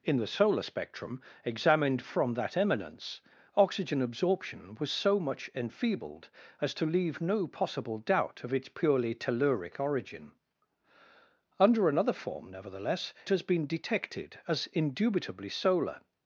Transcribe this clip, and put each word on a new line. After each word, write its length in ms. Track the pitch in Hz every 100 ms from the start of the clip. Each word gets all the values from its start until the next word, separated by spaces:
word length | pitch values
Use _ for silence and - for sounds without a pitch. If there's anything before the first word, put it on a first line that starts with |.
In 140 | - 139
the 100 | 104
solar 360 | - 208 139
spectrum, 580 | - - 87 - 87 127 - -
examined 560 | 123 113 165 156 143 127
from 320 | - 185 131
that 240 | 117 107 175
eminence, 640 | 202 123 82 - - - _ - -
oxygen 460 | - 190 - 160 143
absorption 760 | 123 117 175 185 - - 87 107
was 120 | 147
so 280 | - 202 202
much 300 | 151 - -
enfeebled 760 | 131 120 - 240 170 76 78 - - - -
as 140 | 143
to 120 | - 160
leave 340 | 175 175 135
no 240 | 165 214
possible 540 | 160 - 185 - 117 110
doubt 440 | - 185 - -
of 100 | 120
its 160 | 131 -
purely 440 | - 156 135 117
telluric 640 | 110 - 120 143 117 85 -
origin. 520 | 139 139 - 78 76 _ _ _ _ _ _ _ - - _ _ _ _
Under 280 | 202 226 175
another 260 | 143 240
form, 380 | - - 73 87
nevertheless, 600 | 95 98 95 110 185 - - -
has 120 | 190
been 240 | - 175
detected 760 | 147 165 - 220 - - - - -
as 200 | 156 -
indubitably 840 | 170 156 127 226 196 - 92 98
solar. 520 | - 196 180 101 71 _ _